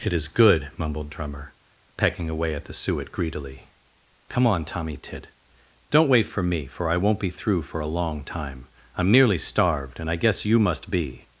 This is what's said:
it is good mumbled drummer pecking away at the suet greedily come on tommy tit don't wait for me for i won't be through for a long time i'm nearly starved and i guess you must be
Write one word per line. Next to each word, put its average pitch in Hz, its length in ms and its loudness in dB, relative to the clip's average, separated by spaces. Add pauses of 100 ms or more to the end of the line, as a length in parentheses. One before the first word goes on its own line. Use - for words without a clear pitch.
it 90 100 0
is 78 140 -2
good 87 500 4
mumbled 76 340 -4
drummer 71 420 -8 (420)
pecking 87 320 0
away 80 280 -2
at 78 100 -8
the - 80 -12
suet 76 380 -4
greedily 73 580 -6 (600)
come 123 180 2
on 87 180 2
tommy 80 320 -6
tit - 300 -12 (640)
don't 151 180 4
wait 120 160 6
for - 160 -4
me 87 240 0
for 80 240 -4
i 87 80 2
won't 101 220 2
be 95 100 -2
through 90 320 0
for 80 180 -6
a 76 60 -2
long 80 380 -2
time 67 440 -8 (300)
i'm 92 140 2
nearly 117 260 4
starved 78 640 0
and 80 100 -4
i 85 60 0
guess 104 280 2
you 110 140 4
must 95 320 0
be 71 380 -4 (140)